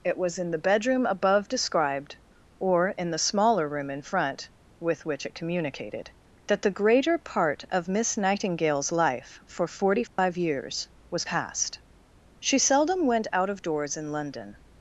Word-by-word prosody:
It 175 Hz, -, -1 dB
was 180 Hz, 0 st, -2 dB
in 175 Hz, -1 st, -3 dB
the 160 Hz, 0 st, -4 dB
bedroom 240 Hz, +6 st, +3 dB
above 195 Hz, 0 st, +3 dB
described, 150 Hz, -, -1 dB, 0.4 s
or 185 Hz, -1 st, +3 dB
in 180 Hz, -4 st, -5 dB
the 160 Hz, 0 st, -1 dB
smaller 205 Hz, -7 st, +3 dB
room 145 Hz, -1 st, -5 dB
in 140 Hz, +1 st, -7 dB
front 165 Hz, -4 st, -3 dB, 0.3 s
with 165 Hz, -1 st, -3 dB
which 150 Hz, -3 st, -4 dB
it -, -, -16 dB
communicated, 165 Hz, -10 st, -6 dB, 0.4 s
that 205 Hz, -1 st, +1 dB
the 210 Hz, -3 st, +2 dB
greater 250 Hz, -, +4 dB
part -, -, -1 dB
of 185 Hz, -1 st, -1 dB
Miss 220 Hz, +5 st, 0 dB
Nightingale's 170 Hz, -8 st, 0 dB
life 165 Hz, -1 st, 0 dB
for 175 Hz, -, -3 dB
forty 200 Hz, +6 st, +1 dB
five 185 Hz, -5 st, -1 dB
years 160 Hz, -6 st, -3 dB, 0.2 s
was -, -, -2 dB
passed. -, -, -2 dB, 0.6 s
She 270 Hz, -, +3 dB
seldom 305 Hz, +6 st, +4 dB
went 230 Hz, -3 st, +2 dB
out 185 Hz, +1 st, +2 dB
of 200 Hz, -2 st, -6 dB
doors 150 Hz, -3 st, -2 dB
in 150 Hz, -1 st, -7 dB
London. 140 Hz, -9 st, -8 dB
180 Hz, 160 wpm, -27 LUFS, 155-205 Hz, 0.6 s, greater